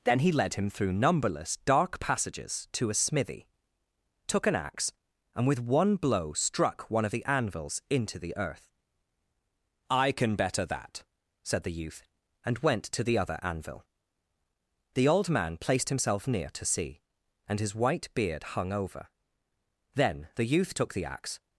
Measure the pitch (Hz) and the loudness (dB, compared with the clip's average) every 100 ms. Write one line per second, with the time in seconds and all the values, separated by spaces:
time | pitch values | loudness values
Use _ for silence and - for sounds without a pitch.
0 | - 127 175 147 95 - 101 - 98 95 | 4 4 6 4 2 0 -4 0 0 4
1 | 139 175 117 76 - - - 139 180 - | 4 4 0 -4 -6 -4 2 4 2 -4
2 | - 127 95 76 60 - - - 113 104 | -2 -2 -2 -8 -10 -10 -8 -2 -2 0
3 | - 147 107 60 _ _ _ _ _ _ | 0 0 -2 -8 _ _ _ _ _ _
4 | _ _ - 202 220 127 73 - - _ | _ _ -2 0 2 0 -4 -6 -6 _
5 | _ _ _ - 127 123 120 139 196 202 | _ _ _ 0 2 0 2 4 4 2
6 | 143 101 78 73 - - 151 - - 110 | 2 2 0 -4 -2 2 0 0 -2 0
7 | 107 120 - 139 110 90 73 - _ 139 | 0 -2 0 0 0 -4 -6 -8 _ -2
8 | 110 90 85 98 90 69 _ _ _ _ | 0 -6 -8 -4 -4 -6 _ _ _ _
9 | _ _ _ _ _ _ _ _ _ 131 | _ _ _ _ _ _ _ _ _ 2
10 | 135 135 117 104 95 - 87 71 - - | 2 2 0 2 0 -2 -4 -6 -8 -18
11 | _ _ _ _ - 98 92 85 80 - | _ _ _ _ -4 -4 -2 -6 -8 -10
12 | _ _ _ _ - 117 156 107 - - | _ _ _ _ -4 0 2 0 -2 -4
13 | 117 117 87 80 90 80 - 67 _ _ | 0 0 0 -4 -4 -6 -8 -14 _ _
14 | _ _ _ _ _ _ _ _ _ 131 | _ _ _ _ _ _ _ _ _ 2
15 | 131 185 196 135 82 85 - 127 - 131 | 6 6 4 2 0 -2 0 0 2 0
16 | - 101 - 113 67 - - - 73 - | 0 0 0 0 -2 -6 -2 -2 -4 -8
17 | _ _ _ _ - 104 107 110 123 175 | _ _ _ _ -4 -2 -2 0 0 0
18 | - - 98 76 - - 92 101 95 - | -4 -2 -2 -2 -6 -4 -2 -2 -4 -8
19 | - _ _ _ _ _ _ _ _ 135 | -16 _ _ _ _ _ _ _ _ 0
20 | 123 73 76 - 117 156 190 - 120 101 | 0 0 -8 -4 2 2 0 -2 -2 -2
21 | 73 67 - - _ | -6 -8 -10 -12 _